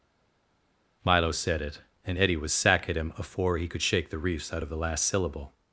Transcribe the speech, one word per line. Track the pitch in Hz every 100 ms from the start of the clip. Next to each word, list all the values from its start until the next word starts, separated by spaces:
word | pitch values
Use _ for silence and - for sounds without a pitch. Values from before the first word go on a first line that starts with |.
| _ _ _ _ _ _ _ _ _ _
Milo | 95 90 82
said | 78 - 78
it, | 73 - _ _
and | - 87
Eddie | 95 82
was | 76
sack | - 104 90 -
at | 80
him | 80 -
afore | - - 92 85
he | 85
could | -
shake | - 92 82
the | 80
reefs | 90 80 -
out | 82
of | 73
the | 80
last | 82 80 -
syllable. | 101 85 76 71 _ _